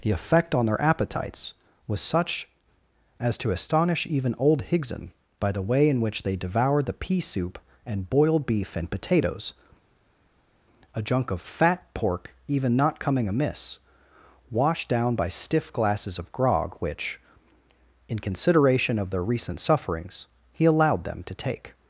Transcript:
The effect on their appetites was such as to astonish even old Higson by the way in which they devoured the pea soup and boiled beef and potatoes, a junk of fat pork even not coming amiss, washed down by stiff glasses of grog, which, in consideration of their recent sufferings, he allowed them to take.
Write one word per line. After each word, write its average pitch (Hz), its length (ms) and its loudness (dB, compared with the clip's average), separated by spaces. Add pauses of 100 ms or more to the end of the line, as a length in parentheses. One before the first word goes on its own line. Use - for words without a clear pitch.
The 107 100 0
effect 165 440 2
on 120 100 2
their 110 160 0
appetites - 720 -2 (340)
was 104 140 -2
such - 460 -2 (720)
as 117 200 0
to 113 120 -2
astonish 160 560 0
even 127 300 -2
old 143 280 2
Higson 117 460 -4 (280)
by 101 120 0
the 98 100 -2
way 131 280 4
in 131 120 2
which 110 220 -2
they 95 120 0
devoured 123 520 0
the - 80 -4
pea - 260 -2
soup 90 380 -4 (280)
and 101 260 -4
boiled 151 360 4
beef 107 300 -2
and 87 140 -4
potatoes, - 640 0 (1400)
a 113 80 -4
junk 127 280 0
of 90 120 -4
fat - 520 0
pork - 400 -2 (140)
even 131 280 0
not 147 240 2
coming 127 280 0
amiss, - 500 -4 (720)
washed 139 380 0
down 120 280 0
by 90 120 0
stiff - 440 -2
glasses 104 460 0
of 87 140 -10
grog, 104 480 0
which, - 400 -4 (880)
in 113 120 -4
consideration 127 800 4
of 95 120 -2
their 92 140 -2
recent 113 360 -2
sufferings, 90 680 -2 (240)
he 160 140 2
allowed 156 380 4
them 82 200 -8
to - 100 -10
take. - 420 -8 (140)